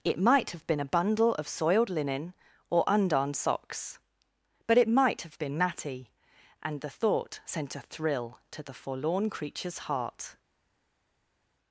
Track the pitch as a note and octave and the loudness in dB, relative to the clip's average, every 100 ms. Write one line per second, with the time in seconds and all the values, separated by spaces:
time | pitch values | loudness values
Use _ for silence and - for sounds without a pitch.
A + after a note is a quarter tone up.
0 | F3+ - G3+ C4+ - E3 - D3+ C#3 E3+ | -2 2 4 4 2 -10 -2 -2 2 0
1 | F#3 G#3+ A3+ - D3+ - D#3+ G3+ A3+ E3+ | 2 2 2 2 -6 -2 2 4 2 0
2 | C#3+ C3+ E3+ - _ _ _ F3 - G#3 | -2 -2 -6 -14 _ _ _ 2 4 4
3 | F#3+ D3 C#3 C#3+ - - _ - - - | 4 2 2 0 -2 -2 _ -12 -12 -16
4 | _ _ _ _ _ _ - A3 G#3 A#3+ | _ _ _ _ _ _ 4 4 6 4
5 | C4 - D#3+ - C#3 D3 F3+ - D3 B2+ | 4 0 -10 -6 -4 0 0 -2 -8 -8
6 | B2+ _ _ _ - _ D#3 D3 C#3+ - | -12 _ _ _ -20 _ -8 -6 -8 -2
7 | A3 D#3 - - - F3 C#3+ C#3+ - - | 2 2 -2 -12 -8 -6 -6 -8 -12 -4
8 | D#3 C3+ A#2 A#2+ _ - D3 B2+ - C3 | 0 0 -4 -12 _ -12 -12 -10 -8 -2
9 | D3+ F#3 G#3+ - D3 - F3+ - - C#3 | 0 0 -2 -4 -8 -6 -8 -8 -4 -2
10 | A#2+ - - - _ _ _ _ _ _ | -2 -8 -18 -18 _ _ _ _ _ _
11 | _ _ _ _ _ _ _ | _ _ _ _ _ _ _